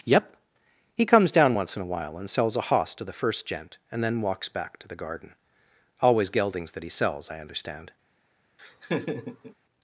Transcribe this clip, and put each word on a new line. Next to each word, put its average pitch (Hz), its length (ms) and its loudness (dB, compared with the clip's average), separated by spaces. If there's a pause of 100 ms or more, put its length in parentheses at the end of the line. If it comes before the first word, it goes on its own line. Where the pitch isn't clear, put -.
"Yep. 139 320 4 (600)
He 233 100 2
comes 214 260 6
down 139 240 6
once 98 220 -2
in 104 60 -6
a 90 80 -6
while 82 260 -4
and 95 140 -8
sells 113 260 0
a 113 60 0
hoss 104 320 0
to - 100 -12
the 92 80 -10
first - 340 -4
gent 82 320 -10 (140)
and 117 100 -4
then 113 200 -2
walks 95 260 -4
back - 300 -10
to - 100 -20
the 87 80 -12
garden. 80 380 -10 (680)
Always 110 280 4
geldings 92 420 -2
that 85 120 -12
he 85 60 -12
sells, 78 400 -4
I 80 120 -12
understand. 78 520 -12 (1900)